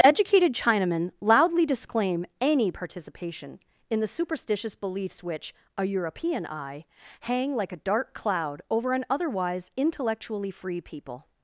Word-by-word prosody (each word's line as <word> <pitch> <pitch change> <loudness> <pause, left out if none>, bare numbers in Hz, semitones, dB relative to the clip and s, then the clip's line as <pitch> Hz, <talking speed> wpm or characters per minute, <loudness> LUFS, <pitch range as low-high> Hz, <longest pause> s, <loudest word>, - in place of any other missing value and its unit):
Educated 355 +3 +8
Chinamen 185 -8 +2
loudly 330 - +7
disclaim 220 - 0
any 260 -7 +4
participation 170 -4 -9 0.3
in 220 -1 +1
the 220 - 0
superstitious 230 - -2
beliefs 190 -1 -5
which, 170 -3 -6 0.2
a 195 - -1
European 195 - -2
eye, 145 0 -9 0.4
hang 250 +4 -1
like 200 -6 -2
a 170 - -13
dark 215 +7 0
cloud 165 -8 -2
over 245 +3 +1
an 260 0 0
otherwise 185 - -1
intellectually 225 -8 -1
free 180 -1 -6
people. 145 -5 -13
205 Hz, 130 wpm, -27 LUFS, 175-260 Hz, 0.4 s, Educated